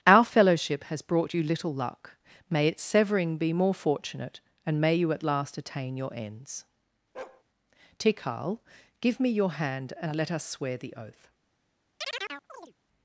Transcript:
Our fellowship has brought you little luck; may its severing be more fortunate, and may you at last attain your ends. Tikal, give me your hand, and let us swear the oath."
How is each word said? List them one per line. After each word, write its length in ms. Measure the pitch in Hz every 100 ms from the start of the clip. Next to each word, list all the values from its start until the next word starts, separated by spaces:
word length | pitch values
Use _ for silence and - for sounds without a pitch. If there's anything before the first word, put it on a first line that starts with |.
| -
Our 160 | 202
fellowship 600 | 240 233 190 165 - 143
has 180 | - 151
brought 320 | - 170 165
you 100 | 175
little 300 | 151 165 175
luck; 440 | 135 127 - - - _ - _
may 200 | 156 151
its 120 | -
severing 560 | - 214 208 208 165 160
be 140 | 165
more 220 | 170 190
fortunate, 640 | 185 156 143 - 131 131 - _ _
and 140 | - 151
may 160 | 160
you 160 | 170 165
at 120 | 147
last 340 | 156 143 143 -
attain 400 | - 143 131 131
your 160 | 131
ends. 500 | 117 107 110 135 - - _ _ _ _ - - - _ _ _ _ _ _
Tikal, 640 | 220 208 135 117 143 220 _ - _ _
give 200 | 240 220
me 80 | 254
your 240 | 208 196
hand, 400 | 151 147 131 131 -
and 160 | 160 151
let 160 | 156
us 120 | 165
swear 320 | - - 135 127
the 160 | 131
oath." 340 | - 107 _ _ _ _ _ _ _ _ _ - 508 294 285 _ 539 302 _ _ _